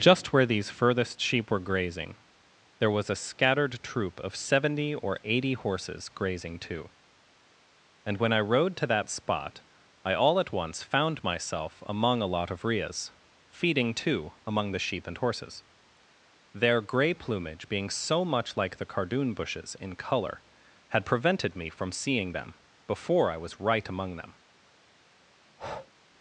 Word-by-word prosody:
Just 180 -3 +8
where 130 -2 +8
these 105 -4 0
furthest 120 -1 +2
sheep 115 -4 +2
were 105 - +3
grazing 90 -3 -2 0.6
there 110 - +5
was 105 -1 +1
a 100 -2 -2
scattered 130 -1 +3
troop 100 -8 -4
of 95 +2 -7
seventy 150 +1 +2
or 95 -9 -3
eighty 125 +5 +2
horses 100 -6 -5
grazing 85 -3 -4
too, - - -9 1.1
and 105 -1 -3
when 115 +2 +3
I 110 - +5
rode 125 - +3
to 150 - 0
that 105 -4 +2
spot - - -3 0.4
I - - +2
all - - +6
at - - 0
once 85 0 -4
found 150 +1 +1
myself 85 -2 -3
among 115 +4 +2
a 100 -4 -1
lot 85 -1 -1
of 95 +1 -7
rheas, 115 -2 -1 0.3
feeding 135 -10 +2
too - - -1 0.2
among 105 -2 0
the 90 - -1
sheep - - -3
and - - -9
horses. - - -3 0.9
Their 120 +2 +4
grey 130 +10 +3
plumage 90 - -6
being 100 -2 -2
so 165 +3 +1
much 125 -9 -1
like - - -1
the - - -8
cardoon 120 +5 -1
bushes - - -6
in 95 -1 -9
colour - - -2 0.5
had - - +2
prevented 170 - +2
me 85 -3 -6
from 90 +4 -6
seeing 95 -1 0
them 85 - -7 0.3
before - - +2
I 80 - -5
was 85 +1 -10
right 105 -1 +2
among 95 -1 -5
them. 80 - -13
110 Hz, 155 wpm, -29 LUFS, 95-130 Hz, 1.1 s, Just